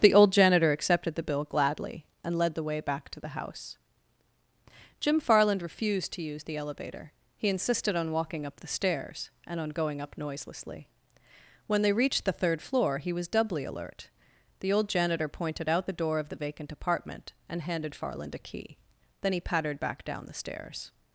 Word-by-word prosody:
The 205 -2 +10
old 205 -1 +11
janitor 180 -5 +8
accepted 165 +2 +2
the 165 - -2
bill 145 -2 -1
gladly, 150 +1 0 0.2
and 170 0 -1
led 170 -2 +2
the 160 - -2
way 155 0 -2
back 140 -1 -4
to - - -10
the - - -9
house. - - -8 1.2
Jim 300 +2 +4
Farland 215 - +6
refused 195 +3 -2
to 170 - -5
use 150 -1 -7
the 155 -1 -5
elevator; 150 0 -8 0.2
he 210 - +1
insisted 205 +1 +1
on 165 -1 0
walking 160 -1 -2
up 140 0 -9
the - - -13
stairs, 185 -3 -1 0.2
and 170 -1 -5
on 155 -1 -3
going 150 -2 -2
up 145 - -10
noiselessly. 145 -1 -8 0.8
When 210 -1 +3
they 205 -1 +5
reached 255 +5 +3
the 190 - +4
third 165 -3 0
floor, 250 - +2
he 175 +5 -3
was 175 0 -3
doubly 215 -8 +1
alert. - - -9 0.5
The 190 +1 0
old 210 +1 +3
janitor 170 -4 +2
pointed 160 +1 -5
out 175 +4 +2
the 190 -3 -5
door 155 -1 +1
of 150 -1 -5
the - - -7
vacant 150 0 -7
apartment, 175 +3 -3 0.2
and 170 0 -4
handed 155 -3 -4
Farland - - -7
a - - -8
key. - - -12 0.4
Then 195 -1 +1
he 180 - -1
pattered 155 -5 -1
back - - -4
down - - -6
the - - -14
stairs. - - -8
165 Hz, 190 wpm, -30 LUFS, 150-190 Hz, 1.2 s, old